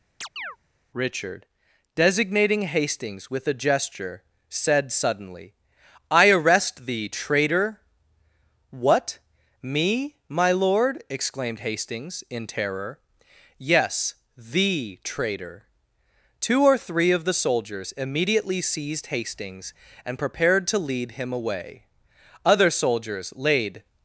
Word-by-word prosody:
Richard, 125 +1 -5 0.5
designating 210 +4 +3
Hastings 145 - -3
with 135 +3 -6
a 150 - +2
gesture, 140 -7 -2 0.2
said 145 -4 +1
suddenly, 95 -6 -3 0.5
"I 175 +5 +9
arrest 170 -6 +4
thee, 110 -5 -4
traitor." 175 +9 +1 0.9
"What! - - +1 0.4
me, 200 - -1
my 180 +5 +3
lord?" 200 +8 +1
exclaimed 130 -4 -4
Hastings, 115 - -6
in 115 -2 -8
terror. 100 -1 -5 0.6
"Yes, - - +2 0.2
thee, 130 - -1
traitor." - - -6 0.7
Two 260 +4 +3
or 270 -2 +7
three 170 -2 +1
of 180 -2 +1
the 185 -1 0
soldiers 105 - -2
immediately 180 +8 -1
seized 155 -2 -3
Hastings 100 - -7 0.3
and 125 +1 -7
prepared 170 +6 +2
to 215 - +3
lead 125 - -5
him 125 0 -7
away. 120 -2 -6 0.6
Other 200 -4 +6
soldiers 110 - -2
laid 130 -7 0
145 Hz, 100 wpm, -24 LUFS, 120-185 Hz, 0.9 s, I